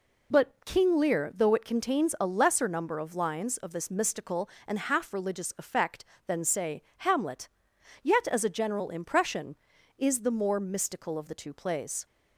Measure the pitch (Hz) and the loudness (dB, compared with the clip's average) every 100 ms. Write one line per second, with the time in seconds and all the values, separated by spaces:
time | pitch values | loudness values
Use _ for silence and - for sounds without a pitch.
0 | _ _ _ 294 254 _ - 370 370 330 | _ _ _ 4 4 _ 0 4 4 4
1 | 302 180 143 - 214 220 - 233 226 269 | 4 2 0 2 4 4 2 -2 0 2
2 | 320 - 190 190 320 - 233 170 165 156 | 2 0 -2 4 4 4 0 -2 -4 -6
3 | 160 175 165 156 226 - 180 170 - 190 | -6 -2 -2 -2 -4 -6 -6 -6 -4 -2
4 | 214 - - 175 202 - - 208 - 294 | -2 -2 -4 -4 -4 -10 -6 -6 0 -2
5 | - 196 185 180 170 - - 247 170 - | 0 -6 -4 -6 -8 -10 -2 0 0 -2
6 | - - - 170 165 202 165 151 _ _ | -20 -14 -4 -2 0 0 -2 -6 _ _
7 | 349 349 160 127 - _ _ _ - - | 0 0 0 -8 -16 _ _ _ -20 -6
8 | 269 466 - 220 208 175 220 208 185 165 | 2 2 2 0 0 0 -2 -2 -4 -6
9 | 175 - 240 180 147 151 _ _ _ _ | 0 0 2 -4 -8 -14 _ _ _ _
10 | 269 254 220 226 202 202 190 196 - 175 | 0 2 0 0 2 0 -2 -2 -4 -6
11 | - 156 151 160 147 - 185 156 117 - | -6 -6 -6 -10 -10 -6 -4 -4 -4 -8
12 | - _ _ | -10 _ _